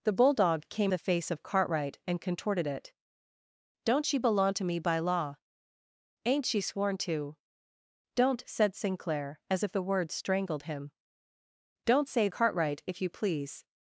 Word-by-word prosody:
The 215 - +2
bulldog 195 - +5
came 205 -3 +1
the 185 -1 +2
face 175 0 -1
of 155 - -3
Cartwright 160 -7 0
and 175 -2 -2
contorted 180 -2 -1
it. 140 -2 -6 0.9
"Don't 275 +6 +3
she 280 - +2
belong 200 -6 +3
to 195 - -1
me 175 -1 0
by 165 0 +1
law? 165 -4 -1 0.9
Ain't 265 +2 +2
she 210 -4 +2
sworn 200 0 -1
to" 150 -3 -3 0.8
"Don't" 255 0 +3
said 210 -3 +1
Sinclair, 155 -7 -3
as 190 +2 +1
if 200 - 0
the 195 - 0
words 185 -3 -1
strangled 190 -6 -1
him. 145 -2 -7 0.9
"Don't 275 +4 +5
say 225 -6 +2
Cartwright, 170 -9 +1
if 185 0 -6
you 185 - 0
please!" 160 -7 -3
185 Hz, 155 wpm, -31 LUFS, 160-210 Hz, 0.9 s, bulldog